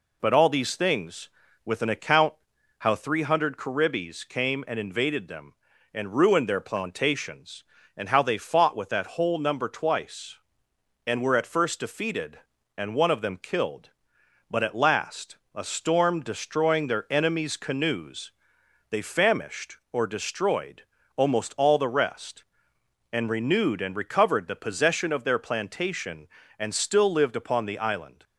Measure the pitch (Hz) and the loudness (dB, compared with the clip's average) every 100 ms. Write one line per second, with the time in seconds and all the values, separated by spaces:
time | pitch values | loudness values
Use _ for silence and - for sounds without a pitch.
0 | _ _ 113 131 160 139 120 - 185 131 | _ _ 4 6 6 2 -2 -2 0 0
1 | 82 - - _ _ _ - 113 113 104 | -4 -14 -18 _ _ _ -6 -2 -2 -2
2 | - 156 156 - _ _ _ _ 113 104 | 4 6 6 0 _ _ _ _ 0 0
3 | 139 156 143 156 151 135 143 131 160 120 | -2 -2 2 2 0 -4 -6 0 0 0
4 | 85 - - 123 127 135 - 113 104 95 | -8 -12 -8 -4 -2 -2 -4 -6 -4 -2
5 | 143 143 87 82 71 _ _ _ _ 110 | -2 -2 -8 -12 -14 _ _ _ _ -8
6 | 104 110 190 180 107 98 - 104 90 - | -4 4 6 6 4 -2 -2 -4 -4 -2
7 | 135 139 - 69 67 - _ _ _ - | -2 -2 -8 -14 -18 -20 _ _ _ -12
8 | 98 135 127 107 - 165 165 107 98 107 | 2 2 4 -2 0 4 4 2 -4 -4
9 | 92 - 170 170 147 143 117 - 156 135 | -4 -2 0 0 -2 -2 -4 -2 0 0
10 | 73 - - - _ _ _ _ _ _ | -4 -14 -16 -18 _ _ _ _ _ _
11 | - 120 127 123 - 165 170 - 147 - | -2 0 2 2 2 -2 0 -2 -10 -6
12 | 220 120 78 - _ _ _ - 101 117 | -6 -4 -8 -14 _ _ _ -8 -4 0
13 | 170 135 104 90 - 180 95 67 _ _ | 2 2 -2 -6 -6 -4 -4 -6 _ _
14 | _ _ _ _ _ 113 110 107 147 127 | _ _ _ _ _ -2 -2 2 4 4
15 | - - - - _ 104 - - - 170 | -2 -12 -16 -20 _ -10 -8 -4 0 4
16 | 175 170 117 104 - 156 160 160 143 107 | 2 0 -6 -8 -6 0 2 2 0 -4
17 | - 143 160 165 156 - - 135 160 104 | 0 0 0 -2 -4 -8 -6 -2 -2 -2
18 | 76 64 - _ _ _ _ _ _ 107 | -8 -14 -16 _ _ _ _ _ _ -6
19 | - - 208 147 73 - - - _ 123 | -4 2 2 2 -4 -12 -14 -18 _ -4
20 | 110 101 - - 196 117 71 69 _ _ | -2 -4 -8 -2 0 0 -4 -16 _ _
21 | _ - 139 117 - - 143 151 131 135 | _ 0 2 2 0 2 4 4 2 0
22 | 113 - - - _ _ _ _ _ _ | 0 -2 -16 -18 _ _ _ _ _ _
23 | _ 117 113 113 120 202 190 98 95 95 | _ -4 -2 -2 0 2 0 -2 -4 -6
24 | 101 196 208 127 85 98 113 90 156 165 | -2 2 2 2 -2 -8 -8 2 2 2
25 | 170 147 127 123 - 113 101 - 180 170 | -2 -2 0 -2 0 -4 -4 -6 -6 -4
26 | 95 80 78 - - - 107 - - 202 | -8 -12 -16 -20 -20 -8 -6 -4 2 4
27 | 202 160 139 117 - 120 104 101 110 98 | 4 4 2 0 -2 -2 0 -2 -2 -2
28 | 71 62 _ | -6 _ _